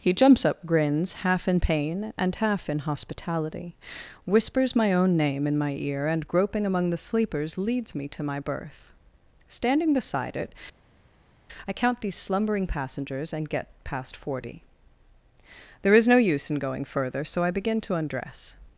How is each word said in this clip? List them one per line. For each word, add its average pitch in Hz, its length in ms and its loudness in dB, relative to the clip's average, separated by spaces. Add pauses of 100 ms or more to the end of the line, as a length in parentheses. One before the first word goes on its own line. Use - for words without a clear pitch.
He 180 120 2
jumps 262 320 8
up, 156 200 0
grins, 156 560 2
half 185 260 0
in 180 120 4
pain 165 580 0
and 180 160 0
half 208 340 -2
in 151 120 -2
hospitality; 160 960 -6 (500)
whispers 226 500 2
my 220 160 4
own 180 240 4
name 143 300 2
in 147 140 2
my 147 140 0
ear; 143 340 -2
and 160 200 -2
groping 202 380 0
among 180 240 2
the 170 80 0
sleepers, 165 580 -2
leads 226 380 -4
me 143 140 -6
to - 160 -8
my 143 160 -4
berth. 143 560 -10 (560)
Standing 302 420 0
beside 139 460 -2
it, - 160 -8 (1120)
I 196 60 -6
count 240 280 0
these 196 140 -4
slumbering 202 500 0
passengers, 139 680 -6
and 156 160 -6
get - 180 -4 (160)
past 131 320 -8
forty. - 480 -8 (1200)
There 202 120 6
is 226 120 8
no 247 100 8
use 180 320 2
in 147 120 0
going 135 240 -4
further, 135 400 -4
so - 180 -2
I 175 80 0
begin 220 300 -2
to 190 140 -4
undress. - 600 -6 (220)